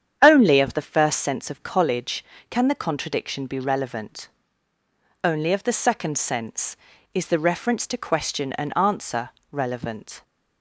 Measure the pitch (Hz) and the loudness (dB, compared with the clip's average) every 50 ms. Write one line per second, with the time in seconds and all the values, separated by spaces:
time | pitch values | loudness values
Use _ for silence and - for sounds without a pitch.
0 | _ _ _ _ 277 302 311 277 233 165 143 139 135 123 - 151 - - - 160 | _ _ _ _ 8 8 10 10 8 8 8 6 4 2 -2 -6 -6 0 2 2
1 | 151 151 - - - 147 135 117 - - 143 _ _ - - 190 175 139 120 123 | 2 4 2 -2 -4 -4 -4 -4 -6 -10 -12 _ _ -2 0 2 2 2 0 -2
2 | 120 - - - - - - - _ _ - 240 247 262 285 _ - 170 147 139 | -4 -8 -10 -10 -12 -16 -20 -20 _ _ -2 0 2 0 0 _ -4 -4 -4 -4
3 | - 151 147 131 - - - 143 135 127 135 131 127 139 135 139 135 120 - 113 | -4 -4 -4 -4 -4 -6 -8 -8 -6 -6 -6 -4 -2 0 0 0 -2 -4 -6 -10
4 | 107 - _ - - _ _ _ _ _ _ _ _ _ _ _ _ _ _ _ | -10 -10 _ -18 -20 _ _ _ _ _ _ _ _ _ _ _ _ _ _ _
5 | _ _ _ _ - 175 160 156 151 165 190 196 _ 240 226 - - 247 220 - | _ _ _ _ 0 0 0 0 0 0 0 0 _ -4 -4 0 0 0 0 0
6 | - 156 147 - - - 135 117 113 107 _ - - - - _ _ - - _ | -4 -4 -4 -4 -4 -4 -4 -4 -6 -8 _ -10 -10 -10 -12 _ _ -20 -20 _
7 | _ _ _ 185 165 - 175 160 151 170 175 - - 233 240 220 - - - - | _ _ _ -6 -2 0 -2 2 2 0 -2 0 -2 -4 -4 -4 -4 -8 -8 -10
8 | - - 165 151 151 - - - 143 135 - - 147 147 - - 185 208 196 - | -2 -2 -2 -2 -2 -6 -6 -6 -6 -6 -6 -6 -6 -4 -2 0 0 0 0 -4
9 | - - - 117 120 - _ _ _ _ - 143 135 123 123 117 - 117 110 107 | -8 -6 -6 -6 -6 -8 _ _ _ _ -6 -4 -4 -4 -4 -6 -6 -8 -8 -10
10 | - - - - _ _ _ _ _ _ _ _ | -14 -18 -20 -20 _ _ _ _ _ _ _ _